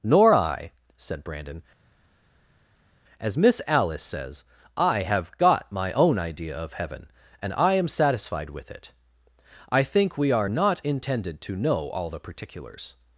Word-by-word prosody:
"Nor 210 - +8
I," - - +1 0.2
said 75 - -10
Brandon; 75 -1 -10 1.6
"as 110 +5 -4
Miss 235 +6 +5
Alice 135 - +1
says, - - -8 0.3
I - - +2
have 95 -4 -2
got 180 - +4
my 95 -1 -4
own 160 -11 +4
idea 80 -2 -6
of 80 -1 -8
heaven, - - -9 0.3
and 100 -1 -6
I 185 - +3
am 185 -2 +2
satisfied 125 - 0
with 75 - -13
it. - - -16 0.8
I 135 +2 +4
think 195 0 +1
we 140 -2 +2
are 105 -4 +1
not 185 - +1
intended 130 - -4
to - - -7
know - - -1
all 90 -2 -5
the 80 0 -10
particulars." 60 - -12
110 Hz, 150 wpm, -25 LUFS, -, 1.6 s, Nor